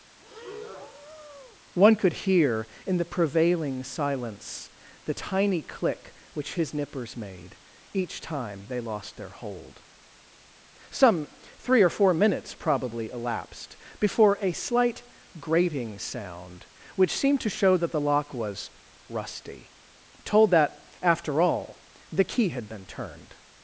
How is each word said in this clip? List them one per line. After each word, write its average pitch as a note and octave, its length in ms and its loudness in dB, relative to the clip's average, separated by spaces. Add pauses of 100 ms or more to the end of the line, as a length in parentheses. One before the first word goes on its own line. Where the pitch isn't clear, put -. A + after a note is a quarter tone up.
(1700)
One G#3 220 8
could F3+ 180 2
hear C3+ 540 2 (180)
in F3+ 120 0
the E3+ 80 0
prevailing D#3+ 760 0
silence B2+ 880 -6 (360)
the D#3 80 -2
tiny F#3+ 500 0
click - 520 -4 (200)
which - 220 -6
his D#3+ 180 0
nippers C#3 420 -6
made F#2+ 420 -10 (360)
each F#3+ 260 -4
time G#2 480 -8
they B2 120 -4
lost A2 360 -6
their G2+ 140 -10
hold. F2+ 520 -12 (1080)
Some F#3+ 380 4 (300)
three B3 240 4
or F3 80 6
four F#3+ 240 4
minutes E3 400 0
probably A#2 560 -2
elapsed - 680 -8 (240)
before G#3 420 4
a F#3+ 100 0
slight A#3+ 520 0 (360)
grating D3+ 580 0
sound F2+ 680 -10 (300)
which F#3 200 2
seemed C#4 260 2
to A3 80 -2
show F#3 280 4
that D#3+ 140 0
the D#3 80 0
lock D3 340 0
was G#2+ 360 -4 (380)
rusty G2 640 -8 (540)
told G#3 260 6
that, - 400 2 (100)
after D#3+ 400 2
all, B2+ 400 0 (300)
the E3+ 120 2
key G#3+ 260 2
had A#2+ 180 -6
been G2+ 180 -12
turned. D#2+ 480 -12 (300)